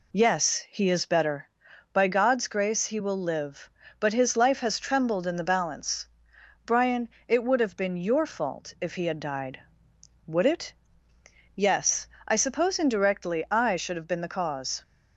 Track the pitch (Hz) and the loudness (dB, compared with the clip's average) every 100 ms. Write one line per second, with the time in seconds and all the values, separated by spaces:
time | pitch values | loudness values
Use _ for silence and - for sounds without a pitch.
0 | _ 185 226 160 - - - - 190 175 | _ 2 4 4 0 -2 -8 -2 0 0
1 | - 170 156 143 - _ - - _ 190 | 2 2 2 -4 -10 _ -20 -20 _ 2
2 | 196 190 214 254 - 208 202 220 - 220 | 2 4 2 2 -2 -2 0 -2 -4 -4
3 | 202 190 175 160 147 143 - _ - _ | -4 -4 -2 -2 -4 -10 -20 _ -20 _
4 | 208 226 247 226 247 269 233 - - 269 | 0 2 2 4 2 2 -2 -4 -2 0
5 | 247 202 175 175 170 185 170 143 - - | 0 0 -2 -4 0 0 0 -6 -6 -8
6 | - _ _ - - _ - 233 254 247 | -10 _ _ -20 -20 _ 0 2 4 0
7 | 233 - - 233 233 262 214 - 185 180 | -4 -12 0 0 2 2 0 -2 -4 -2
8 | 180 269 311 - 143 - - - 175 - | 0 0 0 -4 -6 -6 -16 -10 -8 -4
9 | 170 156 151 139 135 131 - _ _ _ | -4 -4 -6 -6 -8 -12 -20 _ _ _
10 | - _ - 160 226 349 - _ _ _ | -20 _ -4 2 2 2 -8 _ _ _
11 | _ _ _ _ _ - 196 160 - - | _ _ _ _ _ 0 2 2 0 -2
12 | - - - 214 269 262 359 370 302 214 | -8 -20 -2 0 0 0 0 2 0 4
13 | 196 202 175 165 - 214 240 175 - 170 | 2 2 -4 -4 0 0 2 0 -4 -8
14 | 160 175 170 196 170 139 131 - _ _ | -4 -6 -4 -4 -4 -4 -8 -10 _ _
15 | _ | _